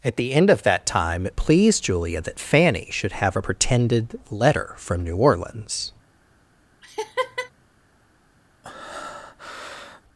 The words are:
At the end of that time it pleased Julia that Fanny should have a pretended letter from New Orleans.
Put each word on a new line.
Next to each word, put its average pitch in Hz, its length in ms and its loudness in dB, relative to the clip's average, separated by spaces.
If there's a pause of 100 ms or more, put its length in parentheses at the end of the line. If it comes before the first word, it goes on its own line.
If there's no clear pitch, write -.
At 123 140 -2
the 127 160 -4
end 170 160 6
of 156 140 4
that 92 240 2
time 87 400 0
it - 80 -8
pleased 196 480 4
Julia 85 380 -2
that - 180 -10
Fanny 143 500 2
should - 240 -6
have - 240 0
a - 60 -2
pretended 120 800 0 (100)
letter 113 460 0
from 90 260 -4
New 85 140 -6
Orleans. 107 760 0 (4000)